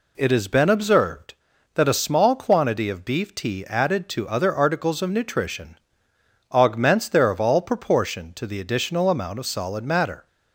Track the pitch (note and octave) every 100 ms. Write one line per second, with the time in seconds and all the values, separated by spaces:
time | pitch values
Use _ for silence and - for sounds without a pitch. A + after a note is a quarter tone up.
0 | _ - C3 B2 G2 C3 D#3 G#3+ G#3 G3
1 | F2+ D2 - - _ _ _ - C#3+ -
2 | - D3+ G#3+ - - F#3 C3+ A2 G#2 F#2+
3 | F2+ C#3+ G3+ - A#2 F#2+ - A2 C#3+ F#3+
4 | E3+ - G2 A2+ F#3 D3 D#3 D#3+ E3 D#3
5 | F#3 G#3 A#3 - F2+ - D#2+ E2 _ _
6 | _ _ _ _ _ B2+ B2 A2+ B2+ G#3
7 | - E3 A#2+ F#2+ A2 D#3 F3+ A#3+ - D3
8 | G2 - E2 - A2 G2+ F#2 B2 - E3+
9 | F#3 E3 F2+ G#2 C3 - F#2 G#2 A#2+ E3+
10 | C#3 D#2 _ _ _